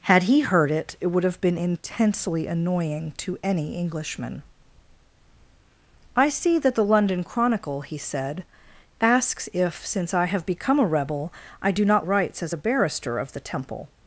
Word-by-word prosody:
Had 185 -1 +7
he 265 +10 +5
heard 175 - +3
it, 155 +1 -3
it - - -1
would 180 0 +1
have 185 -1 0
been 175 -2 +2
intensely 175 0 -1
annoying 165 -3 -2
to 185 -1 -5
any 180 -6 -1
Englishman. 165 -3 -6 1.7
"I 265 +4 +6
see 335 +4 +2
that 265 -5 +2
the 225 - +3
London 205 -4 +3
Chronicle," 210 - -1
he 145 +1 -9
said, 140 +5 -5 0.6
"asks 245 +3 +3
if, 180 -2 -1
since 185 -5 -2
I 175 -2 +2
have 185 -1 -2
become 190 - +1
a 260 - +4
rebel, 150 0 -2 0.3
I 195 - +2
do 205 +2 +2
not 210 -4 +4
rights 195 0 -1
as 170 0 -4
a 170 - -3
Barrister 235 - 0
of - - -5
the - - -9
Temple? - - -8
180 Hz, 165 wpm, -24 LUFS, 165-210 Hz, 1.7 s, Had